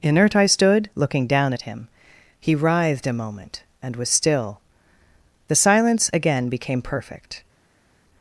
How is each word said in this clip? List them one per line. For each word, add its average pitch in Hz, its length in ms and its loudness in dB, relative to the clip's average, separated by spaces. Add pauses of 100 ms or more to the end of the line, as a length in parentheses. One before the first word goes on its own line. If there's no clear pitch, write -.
Inert 165 320 4
I 202 120 4
stood, 202 480 2
looking 139 320 -2
down 139 260 0
at 120 120 -6
him. 113 260 -14 (500)
He 160 160 0
writhed 160 520 0
a 127 60 -2
moment 110 500 -10 (200)
and 123 140 -8
was 120 120 -6
still. 120 520 -2 (880)
The 151 80 0
silence 220 560 2
again 131 360 0
became 123 340 -4
perfect. - 600 -10 (800)